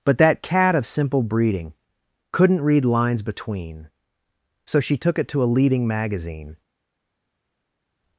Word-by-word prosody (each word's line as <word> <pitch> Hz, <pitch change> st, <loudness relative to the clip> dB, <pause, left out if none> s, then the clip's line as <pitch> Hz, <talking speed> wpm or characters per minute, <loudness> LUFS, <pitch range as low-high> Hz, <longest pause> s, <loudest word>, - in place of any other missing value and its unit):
But 140 Hz, -3 st, +2 dB
that 160 Hz, -1 st, +5 dB
cat 185 Hz, 0 st, +2 dB
of 135 Hz, -7 st, -1 dB
simple 140 Hz, -2 st, 0 dB
breeding 110 Hz, -7 st, -2 dB, 0.6 s
Couldn't 185 Hz, -1 st, +3 dB
read 145 Hz, -2 st, +2 dB
lines 120 Hz, -1 st, +1 dB
between, 90 Hz, -7 st, -9 dB, 0.8 s
So 150 Hz, -, +2 dB
she 145 Hz, +2 st, 0 dB
took 170 Hz, +4 st, -1 dB
it -, -, -2 dB
to 140 Hz, -3 st, -1 dB
a -, -, +3 dB
leading 130 Hz, 0 st, +2 dB
Magazine. 85 Hz, -9 st, -6 dB
120 Hz, 130 wpm, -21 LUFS, 105-145 Hz, 0.8 s, that